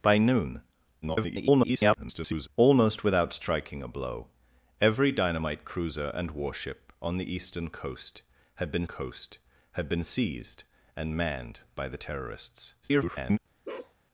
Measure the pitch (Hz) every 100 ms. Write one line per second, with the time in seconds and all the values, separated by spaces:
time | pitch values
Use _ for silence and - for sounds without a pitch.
0 | 104 107 113 127 71 - _ _ _ _
1 | 78 80 85 - - 139 120 127 104 107
2 | - - 80 80 - - 123 135 110 -
3 | 104 92 82 - - 80 - 71 64 67
4 | 64 57 - _ _ _ _ _ 110 110
5 | 139 117 92 82 78 76 - - 85 73
6 | 73 - 85 76 71 - 69 65 - _
7 | 85 90 - 90 - 87 82 - 71 64
8 | - - _ _ _ - 85 85 87 -
9 | 65 - - - _ _ _ - 76 85
10 | 82 - 107 62 - - - _ _ -
11 | 80 80 82 67 58 55 _ - 67 64
12 | - 71 60 53 - - - _ - 143
13 | 123 - 64 104 _ _ - - - _
14 | _